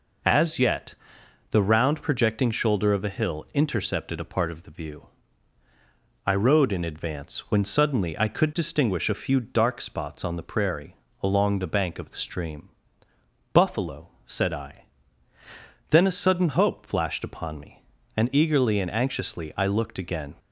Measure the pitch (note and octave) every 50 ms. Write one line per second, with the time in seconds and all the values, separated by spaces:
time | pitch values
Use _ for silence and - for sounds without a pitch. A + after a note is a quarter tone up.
0 | _ _ _ _ _ F#2+ G2+ C3+ E3+ D#3+ - - B2+ G#2+ D#2 C#2+ - - - _
1 | - - - - - - _ _ _ _ - G#2+ G2 G2 A2 A2 A#2+ C#3 D3+ C#3+
2 | - - C#3 A#2 A#2 A2 A2 - C3 A#2+ A2+ - - A2+ G#2+ F#2+ G#2 G#2 G#2 G2
3 | G2 G2+ - - A2+ F2+ D#2 D#2 - _ - C#3+ D3+ C#3 - G#2+ - - F#2+ E2+
4 | - - E2 D2+ E2 - - G2 F2 E2 E2 D#2+ - - D2+ - D#2+ D#2 D2 D2
5 | - - _ _ _ _ _ _ _ _ _ _ _ _ _ _ _ _ _ _
6 | _ _ _ _ _ - F#2+ G2 G2+ B2 D3+ D#3 C#3+ G#2+ G2 F2 E2+ E2 D#2 -
7 | - E2 D2+ C#2+ C#2+ - - - - - G#2 G2+ G2+ - - - D3 D3 C#3+ A2+
8 | F#2 E2+ E2 - G#2+ A2 - - D#3 D#3 D3+ - D#3+ - - - C3+ G#2+ F#2 E2
9 | - - G2+ - - - C3+ C3 A#2 - _ A2+ A2 B2 B2 - - - _ E2
10 | D2+ D2 - - - F2 E2+ E2+ D#2 - - A2 G2+ F#2+ E2 D2 D2 E2 - _
11 | _ _ _ _ - G2 G2 G2 G2+ G2+ G2+ F#2+ F2+ E2 - G2+ F#2+ F2 E2 -
12 | E2 - - - - - - F#2+ E2+ D#2+ D2+ D2 - - _ _ _ _ _ _
13 | _ _ _ _ _ _ _ _ _ _ _ E3+ F#3+ F#3 - A#2 F#2 D#2+ C#2 D2
14 | - - _ _ _ - - - G#2 F2+ E2 D2 C#2+ C#2 - - - _ _ _
15 | _ _ _ _ _ _ _ _ - - - - - - _ _ _ _ - E3
16 | F#3 G3 F3+ - - F#3+ F#3 E3+ F#3 D#3 A#2+ C#3+ G3+ G#3 - - - - - F2+
17 | E2 D#2+ - - - - - - F2 D#2+ D#2 C#2+ C#2+ - - _ _ _ _ _
18 | _ _ _ - A2+ B2 - C#3+ D#3+ D#3 D#3 C#3 B2+ A2+ G#2 G2+ F#2 F2+ D#2+ A2+
19 | B2+ C3+ - - F#2 - - F2+ E2 D2+ - - G2 G2 G2+ A2 A2+ - - -
20 | F2+ - F2+ D#2+ D2 C#2+ E2 - _ _